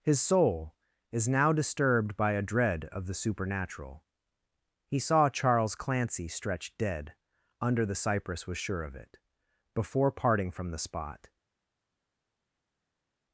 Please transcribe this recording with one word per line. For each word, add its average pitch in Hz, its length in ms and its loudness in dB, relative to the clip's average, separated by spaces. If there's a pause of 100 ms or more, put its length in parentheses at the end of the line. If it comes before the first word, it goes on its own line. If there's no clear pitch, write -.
His 147 180 4
soul 101 560 2 (360)
is 113 160 0
now 139 260 4
disturbed 127 640 2
by 104 140 2
a 104 100 0
dread 104 500 0
of 95 140 -8
the 92 80 -6
supernatural. 92 920 -4 (840)
He 143 120 -2
saw 151 300 4
Charles 117 460 2
Clancy 120 520 -2
stretched - 500 -6
dead, 85 360 -4 (480)
under 117 240 2
the 98 100 -2
cypress 101 520 -2
was 90 100 -4
sure 87 260 -4
of 71 120 -10
it, - 240 -18 (560)
before 135 360 0
parting 104 380 2
from 90 220 -6
the 80 80 -6
spot. - 520 -8 (2000)